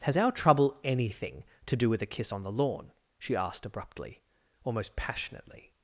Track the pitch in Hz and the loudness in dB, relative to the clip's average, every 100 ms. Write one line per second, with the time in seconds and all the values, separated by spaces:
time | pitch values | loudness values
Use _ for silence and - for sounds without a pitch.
0 | - 147 240 - 160 143 139 - 139 127 | 2 4 2 4 6 8 6 2 -2 0
1 | 113 - 95 76 - _ - 120 120 110 | 0 -4 -10 -10 -18 _ -4 2 4 2
2 | 104 - 113 101 98 110 143 87 - _ | -2 -6 -6 -6 -4 0 0 -2 -10 _
3 | _ _ - 110 92 - 104 104 - - | _ _ -2 -2 -2 -6 -10 -10 -10 -12
4 | 57 - _ _ _ _ 131 113 98 - | -12 -14 _ _ _ _ -4 -4 -4 -4
5 | - - - - - - - _ | -4 -6 -8 -12 -18 -20 -20 _